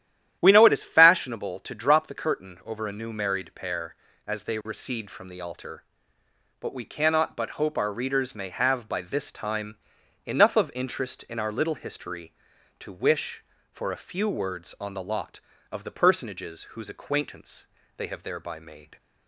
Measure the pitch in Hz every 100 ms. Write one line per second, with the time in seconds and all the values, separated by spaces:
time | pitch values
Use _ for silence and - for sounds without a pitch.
0 | _ _ _ _ 180 208 220 143 - -
1 | 165 180 - 113 101 92 - 107 120 151
2 | - 139 160 143 95 85 - 107 107 104
3 | 113 110 101 95 87 - 92 87 82 -
4 | _ _ - 107 - 110 110 104 - 120
5 | 104 - 95 90 87 85 78 80 _ _
6 | _ _ _ _ _ _ 120 127 123 -
7 | 156 160 - - 113 - 151 139 104 101
8 | 131 135 127 107 95 90 127 131 110 95
9 | 90 139 - - 107 107 107 107 _ _
10 | _ _ - 127 220 233 156 127 127 -
11 | 127 - - 113 107 107 156 151 107 -
12 | 90 87 82 _ _ _ _ _ - 92
13 | 131 151 - - _ _ _ - 101 90
14 | - 175 214 135 95 90 87 - 101 95
15 | 92 107 - - _ _ _ 104 104 -
16 | 180 - 113 92 90 82 - - 101 -
17 | - 143 147 131 - - - _ _ -
18 | 95 90 95 87 82 80 80 76 73 -
19 | _ _